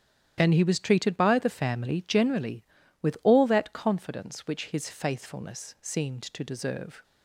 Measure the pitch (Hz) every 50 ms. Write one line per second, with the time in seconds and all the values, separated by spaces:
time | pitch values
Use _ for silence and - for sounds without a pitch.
0 | _ _ _ _ _ _ _ - 165 165 170 170 185 170 185 - - - 208 185
1 | - 208 175 - 180 202 233 254 - 233 - - 143 127 120 117 120 123 147 180
2 | 180 - - 208 233 262 277 196 131 113 117 113 _ _ _ _ _ _ _ _
3 | - 151 151 - _ 214 233 269 277 233 226 214 - - _ - - 220 202 180
4 | - - - - - - - - - - 151 - - - - 151 - - - -
5 | - 147 135 123 - - - 127 - - 123 - - - - _ _ - - 165
6 | 151 135 131 120 - - - - 143 - 135 - - 131 131 - - - - -
7 | _ _ _ _